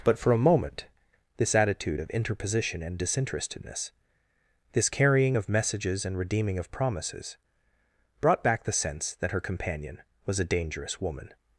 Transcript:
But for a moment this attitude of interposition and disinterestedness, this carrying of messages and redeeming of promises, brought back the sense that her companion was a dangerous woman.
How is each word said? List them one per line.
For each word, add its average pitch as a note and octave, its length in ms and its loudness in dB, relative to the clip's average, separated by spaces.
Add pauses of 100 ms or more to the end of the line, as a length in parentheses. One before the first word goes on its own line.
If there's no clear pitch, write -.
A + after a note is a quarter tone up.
But A#2 140 4
for - 140 2
a A#2 60 6
moment B2 480 2 (520)
this - 180 2
attitude G2 460 2
of D#2+ 100 -6
interposition G#2+ 720 -2
and F2 140 -6
disinterestedness, - 920 -4 (800)
this - 160 2
carrying C3+ 500 4
of G#2+ 140 0
messages G2+ 560 0
and F#2+ 120 -2
redeeming G2 400 0
of F2 140 -6
promises, - 680 -4 (840)
brought D#3 220 4
back A2+ 200 2
the G#2+ 100 -4
sense - 420 -4
that - 160 -2
her F#2+ 100 -2
companion D#2+ 600 -6 (240)
was F#2+ 140 -2
a F#2 60 2
dangerous D#2+ 560 -4
woman. D2 320 -6 (260)